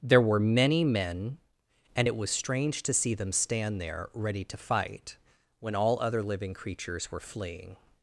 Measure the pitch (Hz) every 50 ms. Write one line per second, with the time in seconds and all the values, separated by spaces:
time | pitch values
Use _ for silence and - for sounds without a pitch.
0 | - 117 127 127 117 110 104 104 104 110 113 123 127 139 156 165 165 147 117 101
1 | 92 87 87 90 98 117 139 - _ _ _ _ _ _ _ _ _ _ _ 123
2 | 120 120 113 110 104 98 - - - - 127 131 143 151 143 - - - 127 -
3 | - 120 113 104 101 95 92 - - - 120 113 107 107 104 95 85 80 78 82
4 | 92 - - 117 107 107 101 98 92 - - - - - 120 107 92 92 101 -
5 | _ - - _ _ _ _ _ _ _ _ _ - 110 104 98 104 113 123 -
6 | - 117 117 113 104 104 104 95 101 92 92 - - 104 87 - - - 87 82
7 | - - 85 87 - - - 113 98 87 85 90 90 92 90 - _ _ _ _